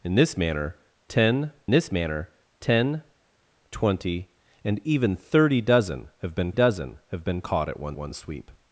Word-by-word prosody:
In 90 +2 -3
this 155 +5 +5
manner 80 -4 -2 0.3
ten 130 +7 +3 0.2
this 155 +5 +5
manner 80 -4 -3 0.3
ten, 135 +7 +2 0.7
twenty, 90 -3 -2 0.3
and 105 -1 -1
even 140 -10 +2
thirty 135 - +4
dozen 110 - +2
have 90 -4 -6
been 90 0 -2
dozen 100 - +2
have 90 -4 -7
been 90 0 -3
caught - - -1
at - - -7
one 75 0 -8
one 75 0 -9
sweep. - - -11
95 Hz, 150 wpm, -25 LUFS, 85-125 Hz, 0.7 s, this